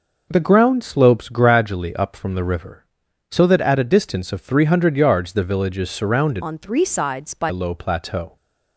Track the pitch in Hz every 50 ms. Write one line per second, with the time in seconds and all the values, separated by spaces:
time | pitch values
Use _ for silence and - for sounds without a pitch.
0 | _ _ _ _ _ _ 165 180 156 - 190 214 233 254 262 247 - - - 139
1 | 131 123 120 110 - - 117 120 120 120 117 117 110 101 101 90 87 82 - -
2 | 95 - - - - 98 95 95 90 90 90 87 - - - _ _ _ _ _
3 | _ _ _ _ _ _ - - 175 180 185 180 - 135 139 135 127 120 180 208
4 | - - - 95 92 - - 95 _ - 127 143 156 151 170 175 170 170 143 135
5 | 151 139 104 90 90 87 - 104 90 92 98 95 98 95 90 95 92 - - -
6 | 107 101 113 131 151 156 127 92 - 156 160 160 - 190 220 294 370 - - 190
7 | 151 143 131 135 151 - - _ 165 156 185 180 - 87 87 - - - 87 82
8 | - - - 90 85 82 _ _ _ _ _ _ _ _ _